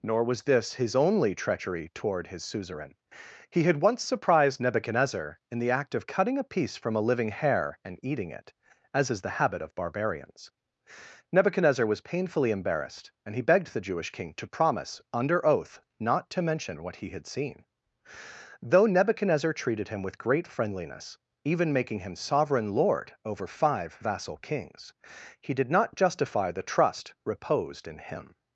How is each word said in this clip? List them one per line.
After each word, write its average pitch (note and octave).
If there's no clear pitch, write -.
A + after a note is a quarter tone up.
Nor A2+
was A#2+
this B2
his A2+
only C#3+
treachery F2
toward F#2+
his F2
suzerain. E2
He F3
had D3+
once A#3
surprised D#3+
Nebuchadnezzar A2+
in A#2+
the A#2+
act C3+
of -
cutting A#3+
a C4+
piece -
from A2
a G#2+
living A#2+
hare G2+
and F#2
eating A#2+
it, -
as C3+
is G#2
the -
habit F2+
of D#2+
barbarians. F2+
Nebuchadnezzar E3+
was G#2+
painfully E3+
embarrassed, F2+
and G#2+
he B2
begged F3
the F#2+
Jewish F2
king E2
to -
promise B2+
under C#3
oath C3+
not A#2+
to F#3
mention D#3
what F2
he F#2
had F2
seen. -
Though F3+
Nebuchadnezzar F#3
treated G#2+
him G2+
with F#2+
great C#3+
friendliness, F#2+
even E3
making A#2+
him F2+
sovereign C#3
lord C3
over G2+
five G#2+
vassal G2
kings, -
he -
did B2+
not F#3
justify C3
the D#2+
trust -
reposed G2+
in D#2+
him. -